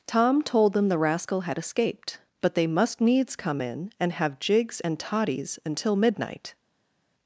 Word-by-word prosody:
Tom 250 +5 +4
told 220 -8 +3
them 205 -1 +3
the 180 - +2
rascal 165 +4 0
had 175 -2 -5
escaped, 200 +8 -3 0.2
but 180 -2 +1
they 170 -2 +3
must 225 +9 +1
needs 245 +2 +3
come 150 -6 -4
in 130 - -7
and 175 -1 0
have 155 -6 -2
jigs 225 +3 +1
and 165 -2 -3
toddies 150 -12 -3
until 160 +7 -1
midnight. 220 +1 -1
190 Hz, 165 wpm, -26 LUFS, 160-225 Hz, 0.2 s, Tom